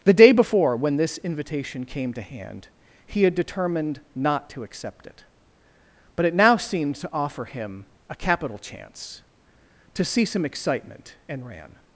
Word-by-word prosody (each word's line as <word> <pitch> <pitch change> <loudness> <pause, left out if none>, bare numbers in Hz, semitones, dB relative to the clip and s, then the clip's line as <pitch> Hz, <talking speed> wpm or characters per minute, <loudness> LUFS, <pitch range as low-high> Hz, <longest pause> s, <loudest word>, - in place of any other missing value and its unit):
The 200 - +7
day 225 +5 +12
before, 215 - +3
when 140 +4 -1
this 160 +1 -2
invitation 150 -6 -7
came 130 -2 -7
to 120 - -10
hand, 90 - -15 0.4
he 205 - -2
had 180 -2 +4
determined 170 -5 -3
not 145 +2 -2
to - - -11
accept - - -14
it; - - -22 0.9
but 170 - 0
it 170 - +1
now 220 +6 +7
seemed 150 -9 -4
to 180 - -10
offer 145 -4 -5
him 105 -6 -11 0.2
a - - -10
capital - - -2
chance - - -15 0.7
to 185 - -1
see 225 +6 +1
some 195 -5 -3
excitement 140 - -6
and 130 -3 -10
ran. 80 -12 -18
150 Hz, 160 wpm, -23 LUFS, 130-185 Hz, 0.9 s, day